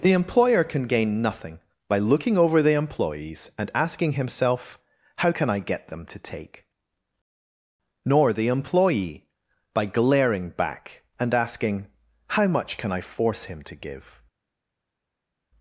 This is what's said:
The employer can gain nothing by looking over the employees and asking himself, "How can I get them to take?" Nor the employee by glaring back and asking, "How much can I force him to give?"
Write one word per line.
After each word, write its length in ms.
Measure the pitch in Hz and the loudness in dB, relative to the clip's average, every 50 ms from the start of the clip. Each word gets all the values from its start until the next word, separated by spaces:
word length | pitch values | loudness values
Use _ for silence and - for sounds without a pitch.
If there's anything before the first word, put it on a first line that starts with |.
The 120 | - 185 185 | 4 4 4
employer 500 | 180 175 - - 247 240 247 240 190 156 | 4 2 2 4 4 4 4 4 2 2
can 200 | - - 139 127 | 0 -2 -4 -2
gain 380 | 113 123 113 110 107 104 110 | 0 2 2 2 0 0 0
nothing 380 | 117 113 107 - - 82 82 85 _ _ _ _ _ | 0 -2 -2 -4 -12 -14 -14 -16 _ _ _ _ _
by 120 | _ 101 101 | _ 2 2
looking 360 | 104 107 139 160 - 247 220 | 4 4 2 2 2 0 4
over 280 | 180 170 160 160 160 147 | 4 4 6 6 4 4
the 100 | 151 151 | 4 2
employees 760 | 147 151 147 - - 104 80 73 76 76 78 80 - - - _ | 2 0 -4 -2 -2 -2 -2 -2 -6 -8 -8 -6 -6 -6 -6 _
and 140 | - 104 - - | -6 -6 -2 0
asking 380 | 127 156 165 - - 175 156 - | -2 0 0 -2 -2 -2 -2 -2
himself, 680 | 147 127 123 - - 135 123 127 - - - - _ _ _ _ _ _ _ _ | -2 -2 -2 0 0 2 0 0 -2 -6 -18 -20 _ _ _ _ _ _ _ _
"How 140 | - - 175 | 0 0 0
can 200 | 170 - 156 120 | 2 2 0 0
I 100 | 101 101 | 0 -2
get 300 | 92 - 90 - - - | -2 -4 -6 -6 -6 -14
them 160 | 80 82 82 | -14 -14 -12
to 120 | - - | -14 -14
take?" 460 | 101 - - - 78 80 - - - _ _ _ _ _ _ _ _ _ _ _ _ _ _ _ _ _ _ _ _ _ _ _ _ _ _ _ _ _ | -12 -10 -10 -10 -10 -12 -14 -20 -20 _ _ _ _ _ _ _ _ _ _ _ _ _ _ _ _ _ _ _ _ _ _ _ _ _ _ _ _ _
Nor 260 | 131 139 151 147 120 | 2 4 4 4 4
the 160 | 107 104 110 | 2 0 0
employee 800 | 120 127 135 139 - - 180 190 185 147 104 92 82 76 78 _ _ _ _ _ _ _ _ _ _ _ | 0 0 -2 -4 0 2 2 2 4 2 0 -2 -4 -8 -14 _ _ _ _ _ _ _ _ _ _ _
by 140 | 110 107 | -2 -2
glaring 640 | 101 - 120 117 131 143 139 131 123 107 95 90 85 | 0 0 2 4 4 4 4 2 2 0 -2 -4 -8
back 520 | - - 87 78 67 - _ - - - _ _ _ - | -4 -4 -4 -4 -4 -10 _ -20 -20 -20 _ _ _ -4
and 140 | 123 120 123 | -2 0 2
asking, 540 | 120 117 117 - - - 110 101 98 101 - _ _ _ _ _ _ _ | 0 0 0 -2 -2 -2 -2 -2 -4 -8 -12 _ _ _ _ _ _ _
"How 200 | _ - 214 208 | _ 0 0 2
much 300 | 190 170 127 - - - | 2 2 0 -2 -2 -8
can 160 | - - 104 92 | -6 -4 -4 -4
I 80 | 90 | -4
force 440 | 87 - - - 117 113 104 - - - | -6 -10 -4 -2 0 0 0 -2 -6 -6
him 100 | 87 78 73 | -8 -12 -12
to 120 | - 85 | -14 -16
give?" 460 | 71 - 76 69 67 - - - _ _ _ _ _ _ _ _ _ _ _ _ _ _ _ _ _ _ _ _ _ _ _ _ _ _ _ _ _ | -12 -12 -12 -12 -14 -16 -20 -20 _ _ _ _ _ _ _ _ _ _ _ _ _ _ _ _ _ _ _ _ _ _ _ _ _ _ _ _ _